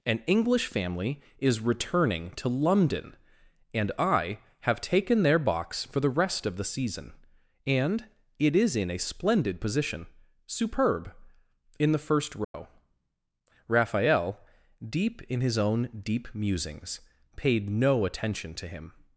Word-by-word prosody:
An 115 -2 0
English 230 +6 +4
family 105 +7 -3 0.2
is 130 -5 +2
returning 115 - 0
to 130 - -4
London, 160 +6 +2 0.6
and - - 0
I - - +1 0.2
have - - 0
taken 200 +4 +3
their 155 +1 +6
box 85 - -1
for 130 +3 -3
the 145 0 +3
rest 175 - 0
of 100 -4 -2
the 100 - -4
season, 120 -4 -4 0.5
and 145 - +1 0.3
it 150 +1 +3
is 210 +3 +4
in 95 -4 0
a 90 - -4
splendid 140 - 0
position 135 +9 -2 0.4
superb; 240 +3 0 0.7
in 150 +1 +4
the 155 - +3
first 150 0 0
row." 105 0 -8 1.0
Raphael, 105 -4 +3 0.5
deep 210 - -2
in 125 -1 -4
his 125 -3 +1
own 110 +1 0
deep 115 +3 -4
musings, 95 -8 -4 0.4
paid 115 -7 +1
no 115 +1 +3
attention 95 -4 -5
to - - -8
him. - - -13
125 Hz, 135 wpm, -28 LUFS, 105-155 Hz, 1.0 s, their